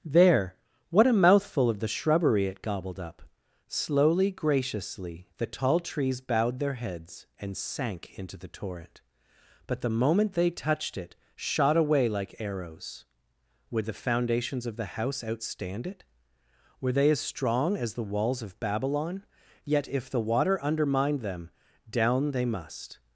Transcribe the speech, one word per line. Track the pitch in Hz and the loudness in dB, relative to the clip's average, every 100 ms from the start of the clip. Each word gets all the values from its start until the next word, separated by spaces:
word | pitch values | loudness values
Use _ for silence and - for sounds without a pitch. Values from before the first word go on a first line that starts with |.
There! | 160 151 185 127 92 _ _ _ _ | 4 6 8 6 2 _ _ _ _
what | 175 | 4
a | 254 | 6
mouthful | 220 170 202 - - 123 | 6 8 6 4 2 2
of | 101 | 2
the | 107 | -4
shrubbery | - 156 160 156 107 95 | -2 2 4 4 4 0
it | 95 | -2
gobbled | 110 98 92 92 | -4 -4 -4 -6
up! | 85 - - _ _ _ _ | -8 -10 -20 _ _ _ _
Slowly, | - - 139 151 175 196 | -6 0 4 4 4 0
graciously, | 190 156 139 127 107 - - 90 85 - _ | 0 0 2 0 -6 -8 -8 -8 -10 -16 _
the | |
tall | 113 - 131 170 | -6 -2 2 2
trees | 170 - 131 127 | 0 -4 -2 -4
bowed | - 113 117 127 | 0 0 0 -2
their | 143 | -4
heads | 127 117 85 82 - - _ | -4 -6 -8 -12 -18 -20 _
and | 101 | -8
sank | 95 - - 123 90 - - | -6 -8 -4 -4 -6 -10 -10
into | 92 | -10
the | 87 87 | -10 -14
torrent, | - 101 87 82 - _ _ _ _ _ _ - | -8 -8 -6 -12 -20 _ _ _ _ _ _ -6
but | 127 | -4
the | 117 | 0
moment | 113 131 185 208 | 2 2 2 0
they | 170 175 | 0 -2
touched | 170 151 151 - - | -2 -4 -2 -4 -8
it, | 87 - _ | -10 -16 _
shot | - - - 143 160 | -12 -6 0 2 4
away | 151 147 120 | 2 2 2
like | 104 95 - | 0 -4 -6
arrows. | 107 95 87 80 - - _ _ _ _ _ _ _ | -6 -4 -8 -10 -14 -16 _ _ _ _ _ _ _
Would | 113 | -4
the | 107 | -4
foundations | 101 123 120 120 120 - 131 | -4 0 0 2 0 -2 -4
of | 117 | -6
the | 110 98 - | -6 -6 -2
house | 123 135 | -4 -4
outstand | 113 113 - - 92 101 | -6 -6 -6 -8 -6 -4
it? | 147 - - _ _ _ _ _ _ _ | -6 -10 -20 _ _ _ _ _ _ _
Were | 131 | -2
they | 127 147 | 2 4
as | 147 | 2
strong | - - 123 120 151 196 | -4 -4 0 2 0 0
as | 120 | -2
the | - | -4
walls | 107 104 113 127 | -4 0 0 -2
of | 107 - | -6 -6
Babylon, | 107 107 135 147 165 190 _ _ _ _ | -4 -2 0 -2 -2 -6 _ _ _ _
yet | - 147 135 | -2 0 0
if | 135 131 | -6 -2
the | 123 | -2
water | 110 117 165 190 | 2 2 2 0
undermined | 143 156 147 135 143 143 | 0 0 2 2 2 0
them, | 107 87 82 _ _ _ - | -4 -6 -10 _ _ _ -6
down | 117 113 127 147 | 0 2 2 0
they | 127 | 0
must! | 123 104 - - - - _ | 0 -2 -6 -14 -16 -18 _